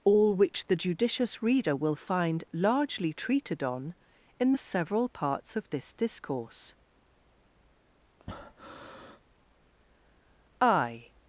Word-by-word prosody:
All 210 +1 +7
which 200 0 +3
the 185 - +3
judicious 220 +8 0
reader 230 - +3
will 155 +2 0
find 165 -1 -1
largely 205 - +1
treated 250 - -2
on 130 +5 -4 0.4
in 250 +1 +4
the 270 - +4
several 210 - 0
parts 145 - -4
of 220 - -5
this 145 -4 -7
discourse. 140 - -5 3.9
I 115 0 +3
185 Hz, 95 wpm, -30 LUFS, 150-230 Hz, 3.9 s, All